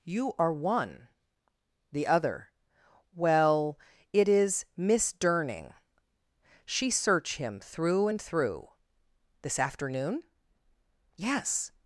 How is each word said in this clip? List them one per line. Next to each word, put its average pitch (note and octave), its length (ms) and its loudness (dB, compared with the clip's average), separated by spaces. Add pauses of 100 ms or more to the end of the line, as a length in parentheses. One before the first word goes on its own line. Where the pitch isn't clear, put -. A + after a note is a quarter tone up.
You A3+ 360 -4
are E3 140 4
one. D3 540 -4 (840)
The C#3+ 160 -2
other D3+ 440 0 (640)
well D#3 640 2 (340)
it G3+ 160 4
is G3+ 360 4 (120)
Miss G#3 360 0
Durning." C#3+ 640 -2 (920)
She - 260 -2
search - 460 0
him G#2+ 240 -6
through F#3 480 0
and G#3+ 140 -2
through, B2 480 -2 (720)
"This - 180 -6
afternoon?" C3+ 680 -4 (920)
"Yes." - 540 -4 (140)